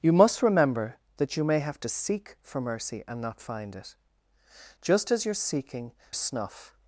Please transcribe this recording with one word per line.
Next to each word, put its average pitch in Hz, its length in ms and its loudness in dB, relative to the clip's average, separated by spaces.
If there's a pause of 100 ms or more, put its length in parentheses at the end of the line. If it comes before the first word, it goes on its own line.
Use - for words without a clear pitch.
You 160 100 4
must 190 300 8
remember 135 560 2 (200)
that 143 200 -2
you 156 60 0
may 156 160 2
have 147 220 -6
to 117 80 -6
seek - 520 -6
for - 180 -8
mercy 117 480 -6
and 120 140 -8
not 113 180 -8
find 107 360 -10
it, - 200 -16 (840)
just 208 300 2
as 233 140 0
you're 214 100 -4
seeking 123 560 -6 (200)
snuff. - 640 -8 (120)